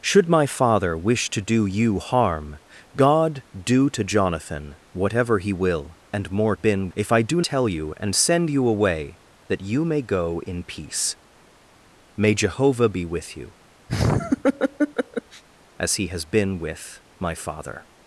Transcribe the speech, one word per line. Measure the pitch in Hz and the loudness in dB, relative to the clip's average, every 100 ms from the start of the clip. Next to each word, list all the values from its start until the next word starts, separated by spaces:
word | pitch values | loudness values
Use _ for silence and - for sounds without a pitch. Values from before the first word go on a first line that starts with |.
Should | - 196 170 | 4 4 6
my | 165 | 2
father | 143 - 123 104 90 82 | 2 2 2 4 2 0
wish | 95 120 - | 0 0 0
to | - | -4
do | 98 113 | 0 0
you | 101 98 117 92 | 2 2 0 0
harm, | - 127 107 80 76 73 _ - - | 0 2 2 0 -8 -16 _ -20 -12
God | - 135 156 160 139 - 101 | 2 4 4 2 -4 -14 -8
do | 90 127 139 | 0 2 2
to | - | 0
Jonathan | 98 101 92 82 - 76 73 71 _ | 0 2 2 -2 -6 -10 -10 -16 _
whatever | 92 95 113 120 107 | -4 0 0 2 0
he | 101 | 0
will | 90 92 82 76 - _ | 0 0 0 -6 -18 _
and | 104 87 | -6 -4
more | 98 110 95 | 0 0 2
been | 110 98 92 | 2 0 -2
if | - 104 | -4 2
I | 117 | 2
do | 113 170 | 2 0
tell | 170 139 120 | 0 0 0
you | 80 76 78 | -2 -6 -6
and | 104 | -2
send | - - 170 170 | 0 2 2 2
you | 143 123 | 2 2
away | 104 104 80 71 - _ _ - | 2 2 0 -6 -12 _ _ -6
that | 95 | -4
you | 98 127 | -2 -2
may | 165 151 | 0 -2
go | 117 95 85 85 - | 0 0 0 -4 -6
in | 87 | -8
peace. | - - 71 - - - _ _ - _ _ _ _ - _ - | -8 -14 -10 -6 -6 -6 _ _ -20 _ _ _ _ -20 _ 0
May | 107 | 2
Jehovah | 107 98 - 139 120 117 | 4 0 2 2 4 2
be | 92 | 2
with | 85 82 - 78 | -4 -6 -8 -14
you, | 62 - - _ - - - - 679 - 269 - 269 - 294 - - - - - _ _ _ - | -16 -18 -20 _ -8 0 2 0 -2 0 0 0 -4 -2 -2 -2 -6 -8 -12 -20 _ _ _ -6
as | 85 | -4
he | - 90 | -2 -2
has | 90 80 | -4 0
been | 110 98 92 | 0 2 -2
with | 78 - - - _ - | -6 -8 -14 -18 _ -6
my | 90 | -6
father. | 80 - 78 71 - - _ | -4 -8 -10 -12 -14 -18 _